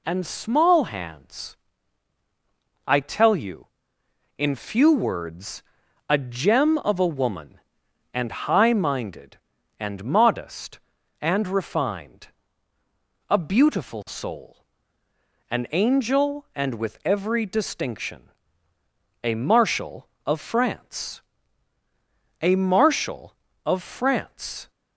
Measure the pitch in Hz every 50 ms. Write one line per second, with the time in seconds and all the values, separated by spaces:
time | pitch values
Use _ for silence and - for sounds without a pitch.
0 | _ 165 175 185 180 - - - - 214 233 294 330 359 359 330 233 - - 95
1 | 87 82 80 73 - _ - - - - - _ _ _ _ _ _ _ _ _
2 | _ _ _ _ _ _ _ _ _ _ _ _ _ _ _ _ _ - 135 147
3 | 139 - - - 226 226 214 165 110 98 82 67 - _ _ _ _ _ _ _
4 | _ _ _ _ _ _ _ - 147 143 139 - - - - 226 277 320 311 240
5 | 143 113 95 87 85 82 82 87 95 - - - _ _ _ _ _ _ _ _
6 | _ - 147 143 131 123 120 120 135 196 220 254 294 311 320 285 - 202 202 175
7 | 185 175 151 131 131 120 98 82 73 67 62 - _ _ _ _ _ _ _ _
8 | _ _ - 123 123 113 - - - - 156 190 220 233 240 214 180 147 139 131
9 | 117 101 82 73 69 69 - _ _ _ _ _ _ _ _ _ 110 104 101 92
10 | 98 120 160 208 233 233 135 92 73 - - - - - - - _ _ _ _
11 | _ _ _ _ - 160 180 208 214 180 190 196 - - - 160 139 117 98 85
12 | 76 - - 98 - - _ _ _ _ _ _ _ _ _ _ _ _ _ _
13 | _ _ _ _ _ _ 185 190 160 143 190 226 285 302 - 185 131 - - 107
14 | 98 - - - - 95 82 73 65 - _ _ _ _ _ _ _ _ _ _
15 | _ _ _ _ _ _ _ _ _ _ 117 123 120 - - 175 208 240 262 277
16 | 226 214 262 277 285 285 285 294 _ _ _ - 139 135 120 104 113 107 - -
17 | _ 160 202 202 190 214 226 233 220 185 - 220 196 - - - 160 127 110 -
18 | - - 87 64 60 _ _ _ _ _ _ _ _ _ _ _ _ _ _ _
19 | _ _ _ _ - 120 113 110 123 160 214 240 226 - - - 92 73 76 107
20 | - _ _ _ _ - 156 156 - - - 233 254 220 - - _ _ - -
21 | - - - - _ _ _ _ _ _ _ _ _ _ _ _ _ _ _ _
22 | _ _ _ _ _ _ _ _ - 180 185 190 190 185 180 196 262 311 - -
23 | - - 78 64 67 87 _ _ _ _ _ _ _ - - 185 - - - -
24 | 240 269 269 185 - - _ - - - - - - _ _ _ _ _ _